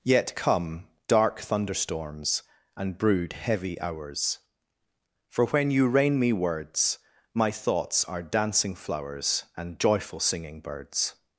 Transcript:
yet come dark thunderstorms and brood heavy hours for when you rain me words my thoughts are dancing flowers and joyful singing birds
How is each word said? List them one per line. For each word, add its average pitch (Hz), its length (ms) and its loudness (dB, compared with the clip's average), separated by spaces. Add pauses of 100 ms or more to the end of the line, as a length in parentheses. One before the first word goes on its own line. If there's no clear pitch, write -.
yet 127 320 4
come 87 520 0 (200)
dark 110 320 4
thunderstorms 80 1040 -4 (320)
and 95 220 -6
brood 92 360 2
heavy 92 460 -2
hours 78 600 -6 (920)
for 123 160 2
when 143 240 2
you 135 180 4
rain 139 320 4
me 123 140 4
words 85 640 -2 (360)
my 113 180 2
thoughts - 520 -2
are 87 180 -6
dancing 104 540 0
flowers 71 680 -4 (120)
and 85 220 -8
joyful 101 420 0
singing 78 420 -4
birds - 540 -6 (240)